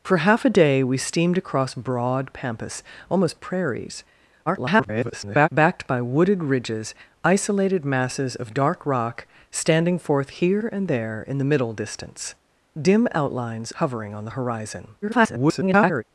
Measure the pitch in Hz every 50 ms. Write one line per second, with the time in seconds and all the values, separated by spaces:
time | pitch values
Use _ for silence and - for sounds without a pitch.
0 | _ - 190 170 151 202 214 240 - 269 208 196 160 147 135 135 135 123 131 127
1 | - - - 170 165 175 175 185 - - - 135 131 131 - 127 107 131 127 120
2 | 120 123 127 131 135 135 - - - 127 120 117 113 98 - - - - - -
3 | - _ - 190 185 151 - _ - - 180 185 180 143 110 113 - - - -
4 | - _ _ _ _ _ _ _ _ 156 185 - 123 143 180 220 - - 107 113
5 | 123 120 - - - 101 - 147 147 - 131 143 151 175 - - - - 135 123
6 | 120 120 127 151 180 190 208 180 165 135 135 127 113 - 113 110 110 - - -
7 | - _ _ _ - 160 185 196 - - 208 196 190 196 190 180 139 143 135 127
8 | 127 123 - - 139 127 - - - 107 107 135 135 151 180 - - 147 135 123
9 | 113 117 117 - - _ _ - - _ - - - - 160 160 170 175 180 165
10 | - - 147 139 135 - - - 175 180 196 208 220 226 208 202 196 170 143 117
11 | 113 113 110 110 - - 135 139 135 139 151 131 127 113 110 101 104 - - -
12 | - - - - - - - _ _ _ _ _ _ _ _ 160 139 185 196 214
13 | 240 - - 160 143 131 - 123 120 117 113 113 113 - - - 165 143 123 110
14 | 107 101 104 104 107 113 113 131 123 123 117 110 107 107 - 90 - - - _
15 | 202 208 226 247 220 - - 120 127 156 - - 185 190 185 202 220 185 165 120
16 | 107 _